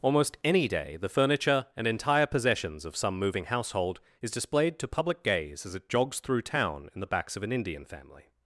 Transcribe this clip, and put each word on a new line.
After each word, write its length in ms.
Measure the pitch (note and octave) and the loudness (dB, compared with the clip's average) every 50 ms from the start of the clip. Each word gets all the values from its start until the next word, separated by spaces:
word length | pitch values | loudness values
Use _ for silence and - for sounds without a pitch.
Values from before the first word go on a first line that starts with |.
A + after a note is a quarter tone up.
Almost 360 | - C3 C#3+ D3 D3 - - - - | 4 4 4 4 4 2 -2 -2 0
any 240 | D3+ F#3 F#3 D3 | 2 4 4 2
day 300 | G#2 F#2+ D#2+ C#2+ C#2+ D2+ | 2 0 -2 -2 -4 -6
the 140 | E2 F#2+ G2 | -6 -6 0
furniture 560 | - C#3 C3+ C3+ D3 C#3+ - D3+ C#3+ C3+ B2 _ _ | 2 2 4 4 4 2 4 2 2 2 0 _ _
and 120 | - A2+ | -2 0
entire 400 | A2+ A2+ A2 - D3 C#3+ D3 D3+ | 0 0 0 2 2 4 4 4
possessions 580 | - - B2+ A#2 B2+ A2 - - E2+ D2+ D#2 D#2 | 4 2 2 4 4 2 2 -2 -6 -8 -8 -10
of 100 | D#2+ D2+ | -8 -6
some 220 | - - G2+ F#2+ | -2 -2 0 0
moving 280 | F#2 G2 G2 F2+ G2 E2+ | 2 0 0 0 -2 -2
household 540 | - A#2+ A#2+ A#2 - - G2 F2+ F2+ F2+ - _ _ _ _ | -2 -2 -2 -2 -2 -2 -2 0 0 -4 -6 _ _ _ _
is 80 | - A2+ | -8 -6
displayed 480 | - - - _ - D3 D3+ E3+ D#3+ - | -4 -6 -4 _ 2 2 2 2 0 -4
to 80 | - | -8
public 360 | - - - D#3+ F3 E3+ - - | -4 -2 -2 -2 -2 -4 -2 0
gaze 420 | A2 G2 F2 D#2 D2 D2 - - | 0 0 0 0 -6 -10 -12 -10
as 80 | F#2+ F2 | -10 -10
it 160 | F#2+ _ _ | -10 _ _
jogs 300 | - A#2+ B2+ C#3 - - | 2 2 2 2 -2 -8
through 240 | - - C3 A#2 - | -2 0 0 0 0
town 480 | - - D3 A#2 F2 D2+ C#2+ C#2+ D#2+ _ | -2 0 0 0 0 -2 -6 -12 -12 _
in 80 | F#2 | -10
the 60 | F#2+ | -4
backs 280 | - G2 F2+ - - - | -2 -2 -2 -2 -4 -8
of 80 | G2+ G2+ | -6 -4
an 80 | G#2+ | -2
Indian 340 | B2+ B2+ G#2 F#2 D#2 C#2+ C#2 | -2 -2 -2 -4 -6 -8 -10
family. 420 | - - C#2+ C2+ C#2 C#2+ C#2+ - _ _ _ _ | -14 -14 -16 -16 -18 -20 -20 -20 _ _ _ _